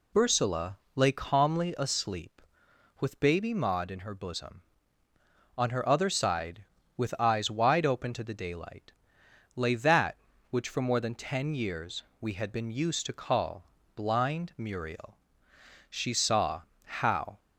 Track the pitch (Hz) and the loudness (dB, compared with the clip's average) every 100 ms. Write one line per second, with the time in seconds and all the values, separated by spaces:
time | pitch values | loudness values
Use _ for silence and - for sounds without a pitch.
0 | _ 202 240 - 110 82 87 101 _ - | _ 2 2 2 0 0 -4 -8 _ 2
1 | 135 139 - 139 147 165 175 - 139 - | 4 2 2 4 4 4 -2 -2 -2 -2
2 | - 90 82 _ _ _ _ _ _ _ | -4 -6 -8 _ _ _ _ _ _ _
3 | 135 - 143 175 226 220 110 90 90 95 | -6 2 4 4 0 0 0 0 -2 -8
4 | 98 95 92 82 - 87 _ _ _ _ | -10 -8 -8 -8 -12 -18 _ _ _ _
5 | _ _ _ _ _ - 120 127 123 147 | _ _ _ _ _ -2 -2 0 2 4
6 | 190 - 104 85 82 95 - _ _ - | 4 0 0 0 -4 -10 -20 _ _ -4
7 | 120 - 117 110 104 107 117 165 151 127 | -4 2 2 2 0 2 4 4 2 0
8 | 123 117 113 104 90 85 82 - - _ | -4 -6 -8 -6 -6 -6 -10 -14 -20 _
9 | _ _ _ - _ - 120 120 139 165 | _ _ _ -20 _ -2 0 4 6 4
10 | 90 - _ _ _ 123 - - 127 123 | 4 -6 _ _ _ -4 -2 -4 0 0
11 | 117 117 - 131 147 147 107 82 85 - | 0 -8 -6 -4 -2 -2 -2 -4 -8 -12
12 | _ _ 110 92 104 113 113 117 170 - | _ _ -6 -4 -4 -4 -4 -2 -2 -2
13 | - - - 123 82 87 - _ _ - | -6 -10 0 0 0 -8 -16 _ _ -6
14 | 107 113 127 160 170 - 110 95 80 78 | 0 2 2 -2 -8 -8 -6 -6 -6 -10
15 | - _ _ _ _ - - - _ - | -16 _ _ _ _ -20 -20 -20 _ -6
16 | 127 113 - 110 82 82 - _ - - | -2 0 4 4 4 -2 -10 _ -14 0
17 | 120 92 - 101 _ | 0 0 -4 -12 _